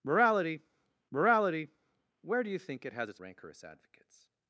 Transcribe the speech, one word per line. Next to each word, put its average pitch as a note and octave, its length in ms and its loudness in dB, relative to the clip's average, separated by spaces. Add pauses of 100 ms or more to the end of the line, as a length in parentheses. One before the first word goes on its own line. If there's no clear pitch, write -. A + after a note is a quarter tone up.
Morality F3 580 2 (500)
morality, F3 600 2 (520)
where A3+ 220 -2
do G#3 80 -6
you F#3 80 -4
think C3+ 260 -10
it A#2+ 80 -8
has A#2 160 -4
its F#2+ 160 -16
rancorous F2+ 440 -18
advocates? - 640 -20 (200)